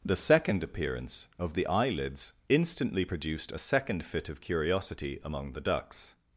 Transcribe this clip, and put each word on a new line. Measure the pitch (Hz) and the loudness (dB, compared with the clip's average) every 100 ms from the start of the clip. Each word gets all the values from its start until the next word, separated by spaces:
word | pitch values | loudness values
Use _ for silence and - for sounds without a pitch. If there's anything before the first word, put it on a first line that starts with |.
The | - | 2
second | 92 - 156 - 98 | 4 6 6 6 0
appearance | 78 101 71 64 64 - - - | -2 -2 -2 -2 -6 -10 -10 -6
of | 87 | -2
the | 82 - | -2 2
eyelids | 95 117 80 67 69 - - _ | 2 2 0 -4 -6 -10 -12 _
instantly | 143 170 - 131 95 | 4 4 0 0 0
produced | 90 85 78 78 - | 0 -2 -2 -4 -4
a | - | -4
second | - 135 - 92 - | 2 2 2 -4 -2
fit | 104 - | -6 -6
of | 78 | -12
curiosity | - 85 78 95 - - 71 67 | -2 0 2 2 0 -6 -6 -6
among | 78 73 69 | -6 -6 -6
the | 65 | -4
ducks. | 71 76 - - - - _ | 0 0 -2 -12 -12 -16 _